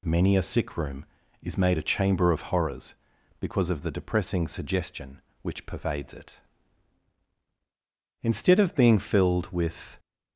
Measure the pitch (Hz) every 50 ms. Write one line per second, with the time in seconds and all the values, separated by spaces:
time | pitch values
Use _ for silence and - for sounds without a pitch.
0 | - 85 80 85 92 98 98 95 92 - - 120 113 - - 87 78 71 67 67
1 | 73 _ _ _ _ _ _ _ - 85 - 95 90 90 90 78 76 - - -
2 | 98 98 95 85 90 87 82 78 - - - 87 82 76 65 65 - - - _
3 | _ _ _ _ _ _ _ _ 101 87 - 104 92 85 87 73 80 85 76 87
4 | - - - 110 92 - - 90 85 78 - - 78 - 95 92 87 - - -
5 | 69 67 65 65 _ _ _ _ _ 90 - - _ - 87 78 - 80 76 73
6 | 71 - - - - - - - _ _ _ _ _ _ _ _ _ _ _ _
7 | _ _ _ _ _ _ _ _ _ _ _ _ _ _ _ _ _ _ _ _
8 | _ _ _ _ - 113 113 - - - 180 190 208 - - - 123 117 113 101
9 | - - - 101 95 90 90 90 87 - 92 87 85 82 - - - - - -
10 | _ _ _ _ _ _ _